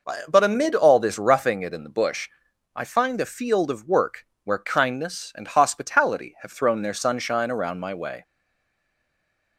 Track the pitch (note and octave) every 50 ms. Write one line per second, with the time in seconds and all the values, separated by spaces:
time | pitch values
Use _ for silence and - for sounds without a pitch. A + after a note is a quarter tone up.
0 | _ - - - - D#3+ D#3 G3 G3+ G#3 G#3+ A#3+ D4+ D#4+ D#4 - D#3+ D3+ C3 A#2+
1 | A2 G#2+ - A2 G2+ A#2+ C3 C3 - B2+ G#2 F#2+ F2+ F2 E2+ D#2+ D2+ D2+ - A2+
2 | G#2+ E2 D2+ - - - _ _ _ _ _ _ _ _ _ - A#2+ - - A#3
3 | B3 C4 B3+ G#3+ C3 - - - A#3+ B3 A3 G3 E3+ C#3 C3 G#2+ A2 D3 F#3 D3+
4 | F#2+ - - - _ _ _ _ _ G2+ G2+ G2 _ - - D3+ C3+ B2+ B2+ C3
5 | D#3 F3+ - - - - - - G#2+ - - D3+ C#3+ - - - - - - C#4
6 | D4+ F#3 A2 - B1+ B1+ - - - G#2 - - C3+ A#2+ A2+ A2 G#2 G#2 G2+ -
7 | - B2 B2 B2 - - A#2 A#2 A#2 A#2 B2+ A2 F2+ E2+ F2+ F2+ F2+ F#2+ G2 F2
8 | E2 C#2 B1+ B1 _ _ _ _ _ _ _ _ _ _ _ _ _ _ _ _
9 | _ _ _ _ _ _ _ _ _ _ _